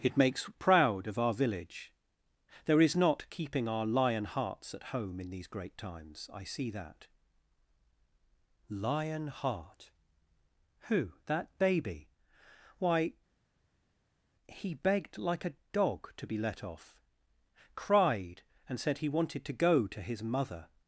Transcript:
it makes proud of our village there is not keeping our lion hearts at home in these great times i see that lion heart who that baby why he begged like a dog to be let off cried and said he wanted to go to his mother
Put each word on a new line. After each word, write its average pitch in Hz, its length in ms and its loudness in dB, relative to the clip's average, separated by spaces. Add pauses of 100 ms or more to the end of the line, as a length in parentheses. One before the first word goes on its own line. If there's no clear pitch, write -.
it - 160 2
makes 131 400 4
proud 131 480 4
of 107 140 -4
our 117 140 2
village 104 600 -4 (720)
there 156 160 6
is 156 140 6
not 175 340 4
keeping 135 380 -2
our 110 180 0
lion 113 400 2
hearts - 480 -6
at - 120 -14
home 98 340 -6
in 90 100 -8
these 90 180 -10
great 95 300 -10
times 82 560 -12
i 98 100 -10
see 120 280 -6
that 92 360 -12 (1600)
lion 151 600 -4
heart 117 640 -6 (1000)
who 143 240 0 (140)
that - 320 -4
baby 151 500 0 (680)
why 170 340 2 (1300)
he - 260 -8
begged 190 440 0
like 175 260 -2
a 175 100 -4 (180)
dog 147 440 0
to - 100 -8
be 110 100 -4
let 107 280 -4
off - 360 -12 (760)
cried 123 680 2 (260)
and 123 120 -4
said 143 180 0
he 151 100 -2
wanted 147 360 -2
to 120 160 -8
go 165 260 6
to 92 160 -10
his 107 220 -6
mother 113 440 -4 (200)